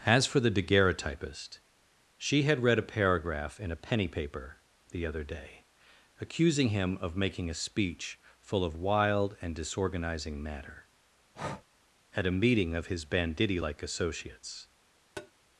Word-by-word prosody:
As 120 +4 +8
for 140 +2 +3
the 120 -3 +4
daguerreotypist, 100 -3 +2 0.6
she 145 +1 +3
had 145 -3 +3
read 120 -2 +6
a 110 - -6
paragraph 85 -7 +1
in - - -7
a 80 - -4
penny 100 +4 -1
paper, 75 -4 -8 0.3
the 85 -2 -5
other 80 -1 -5
day, 70 - -13 0.5
accusing 155 -6 +3
him 95 -3 0
of 90 -3 -6
making 95 -3 -2
a 80 - -5
speech 95 -8 -3 0.2
full 95 -3 -1
of 80 -2 -5
wild 100 +2 +2
and 85 -3 -6
disorganizing 85 -3 -4
matter, 75 -2 -11 1.3
at 100 - +1
a 90 - +1
meeting 95 -4 +4
of 85 -1 -4
his 85 -6 -5
banditti 90 +3 +1
like 75 -2 -5
associates. - - -6
95 Hz, 140 wpm, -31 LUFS, 80-105 Hz, 1.3 s, As